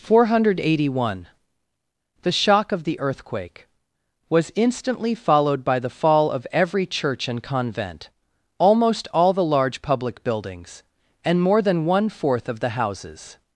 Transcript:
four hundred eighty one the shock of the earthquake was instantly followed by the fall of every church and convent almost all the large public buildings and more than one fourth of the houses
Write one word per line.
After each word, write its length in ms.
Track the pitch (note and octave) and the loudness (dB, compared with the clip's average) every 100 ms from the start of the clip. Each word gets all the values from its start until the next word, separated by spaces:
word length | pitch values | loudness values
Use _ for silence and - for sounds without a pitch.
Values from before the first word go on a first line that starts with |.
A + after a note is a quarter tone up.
four 220 | - A3+ | 4 4
hundred 340 | A#3 A3+ A3 F3+ | 6 4 2 2
eighty 400 | D#3 D#3 C#3+ B2+ | 0 2 0 0
one 280 | A#2 F#2+ F2 _ _ _ _ _ _ _ _ _ | -2 -4 -12 _ _ _ _ _ _ _ _ _
the 80 | F3+ | -4
shock 400 | - - G3+ G#3 | -2 2 2 0
of 140 | F#3 | -6
the 140 | D#3 - | -6 -4
earthquake 680 | C#3 B2+ - A2 F2 - _ _ _ _ _ _ _ | -4 -6 -8 -10 -10 -16 _ _ _ _ _ _ _
was 220 | E3 D#3+ | 0 0
instantly 580 | - A#3+ A#3+ - A#3 A3+ | 0 0 0 -8 -6 -4
followed 500 | A3+ - D3+ D3 C#3 | -4 2 2 2 -2
by 140 | C3 B2+ | -2 -2
the 140 | B2 | -4
fall 400 | - D#3+ D#3 D3+ | 0 2 4 2
of 160 | C3+ - | -2 -4
every 360 | D3+ F3 G3 F#3 | -2 0 -2 -4
church 400 | - D3 B2 - | -4 -4 -4 -6
and 160 | A#2+ | -8
convent 680 | - C3+ A#2+ G#2 F#2+ D#2+ - _ _ _ _ _ | -4 -4 -4 -6 -10 -12 -20 _ _ _ _ _
almost 500 | F3+ A3+ A3+ G#3+ - | 4 4 2 0 -2
all 180 | D#3+ F3+ | 2 2
the 140 | F#3+ | 2
large 380 | E3 C#3+ C3 - | 0 2 0 -4
public 400 | - C3 B2 - | -4 -2 -2 -6
buildings 580 | B2+ A2 G2 F2+ F2+ - _ _ _ _ | -4 -4 -6 -14 -18 -20 _ _ _ _
and 160 | D#3+ F3 | 0 2
more 220 | F3+ G#3+ | 4 2
than 240 | G3+ E3+ | 2 0
one 240 | D#3 F#3+ G#3+ | 0 0 -2
fourth 400 | - D3 B2 - | -2 -2 -2 -4
of 120 | A2+ | -6
the 80 | B2 | -6
houses 680 | A2+ A2 F#2+ E2+ D#2 - - _ | -2 -4 -4 -14 -18 -20 -20 _